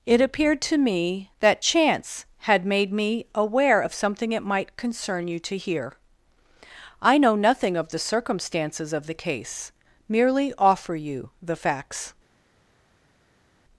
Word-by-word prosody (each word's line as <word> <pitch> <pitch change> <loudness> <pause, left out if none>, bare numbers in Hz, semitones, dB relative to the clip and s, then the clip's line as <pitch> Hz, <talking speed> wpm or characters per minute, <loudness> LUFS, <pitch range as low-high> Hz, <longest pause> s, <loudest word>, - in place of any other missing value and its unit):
It 235 +1 +5
appeared 300 +2 +2
to 320 - +1
me 190 -6 0
that 210 -2 +5
chance 330 -2 +2
had 200 -4 +3
made 200 0 +1
me 215 +2 -2
aware 240 +6 +3
of - - -4
something 210 +2 -2
it 220 - -3
might 200 -1 -3
concern 205 -7 -5
you 170 0 -5
to 195 +3 -6
hear. 180 -3 -5 1.1
I 250 +5 +6
know 235 -7 +5
nothing 220 -2 +2
of 160 -1 -3
the 160 - -5
circumstances 165 -6 -3
of 150 -1 -4
the 160 - -7
case, - - -7 0.4
merely 255 +4 +2
offer 190 -3 +3
you 140 -6 -9
the 170 -2 -5
facts. 145 -3 -5
200 Hz, 140 wpm, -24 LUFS, 175-235 Hz, 1.1 s, I